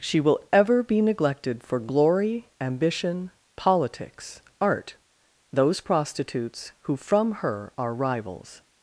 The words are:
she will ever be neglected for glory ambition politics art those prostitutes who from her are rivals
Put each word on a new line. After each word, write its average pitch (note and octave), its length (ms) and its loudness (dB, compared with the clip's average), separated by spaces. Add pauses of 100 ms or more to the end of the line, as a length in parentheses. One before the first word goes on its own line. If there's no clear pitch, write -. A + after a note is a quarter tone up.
she - 180 0
will D3 320 2
ever G#3 300 4
be A3 180 0
neglected D3 640 0
for B2+ 160 -2
glory E3+ 720 2 (100)
ambition E3 720 -2 (260)
politics - 880 -2 (180)
art - 380 -2 (540)
those C#3 300 2
prostitutes C#3 920 -4 (100)
who D3 120 -2
from G#3+ 360 0 (120)
her G#2 340 -6
are A#2 160 -4
rivals A#2 680 -6 (220)